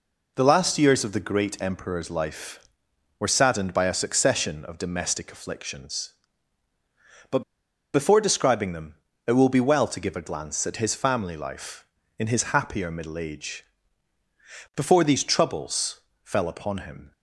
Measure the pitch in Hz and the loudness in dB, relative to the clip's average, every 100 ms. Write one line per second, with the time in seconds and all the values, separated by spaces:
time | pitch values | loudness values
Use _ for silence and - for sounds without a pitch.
0 | _ _ _ - 135 165 180 - 143 131 | _ _ _ 4 6 6 4 4 4 4
1 | 110 101 92 101 104 - 95 92 - 87 | 0 -4 -2 -2 -2 -4 -6 -6 -6 -6
2 | 82 82 78 - - - _ _ _ _ | -4 -4 -4 -6 -14 -16 _ _ _ _
3 | _ _ 104 - 131 113 92 92 92 90 | _ _ -2 4 4 4 -2 0 0 -2
4 | 101 - 139 117 - 78 - 82 90 87 | -2 2 2 2 -4 -8 -14 -10 -6 -4
5 | 85 - 85 - - - - 73 69 - | -4 -6 -8 -14 -12 -10 -10 -12 -10 -10
6 | - _ _ _ _ _ _ _ _ _ | -10 _ _ _ _ _ _ _ _ _
7 | _ - _ 135 - _ _ _ _ 143 | _ -20 _ -4 -4 _ _ _ _ 0
8 | 143 214 202 - 135 110 98 85 78 - | 6 6 4 2 2 2 0 -6 -12 -18
9 | _ _ - 123 131 131 123 147 110 - | _ _ 2 6 6 6 4 2 2 -2
10 | 92 90 82 80 76 - - - 110 - | -6 -6 -8 -8 -6 -6 -6 -2 -4 0
11 | 135 127 92 80 69 67 - - _ _ | 0 0 -2 -6 -8 -10 -14 -16 _ _
12 | _ - 110 117 - 147 - 107 87 82 | _ -6 0 0 2 0 0 -6 -6 -6
13 | 80 80 80 73 - - _ _ _ _ | -8 -6 -6 -8 -12 -14 _ _ _ _
14 | _ _ _ _ - - - - 143 180 | _ _ _ _ -20 -20 -10 -6 4 6
15 | 151 135 - - 107 82 65 - - - | 6 2 2 2 2 0 -6 -6 -6 -8
16 | _ _ - 107 85 - 104 95 82 71 | _ _ -4 -2 -2 -6 -8 -8 -10 -16
17 | 71 _ | -20 _